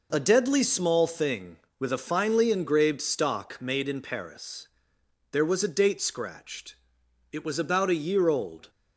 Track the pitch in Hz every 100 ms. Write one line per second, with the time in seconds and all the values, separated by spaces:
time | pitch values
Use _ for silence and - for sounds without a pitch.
0 | _ 151 139 240 247 277 - - 175 165
1 | 165 - 147 110 90 82 _ _ 131 127
2 | - 175 208 226 233 202 151 151 151 143
3 | - - 147 107 98 - 127 135 139 139
4 | 135 117 85 76 - - - _ _ _
5 | _ _ _ 143 156 185 202 147 202 196
6 | - - 104 82 - - - - _ _
7 | _ _ _ 156 156 143 147 185 190 170
8 | 156 196 170 139 95 82 - _ _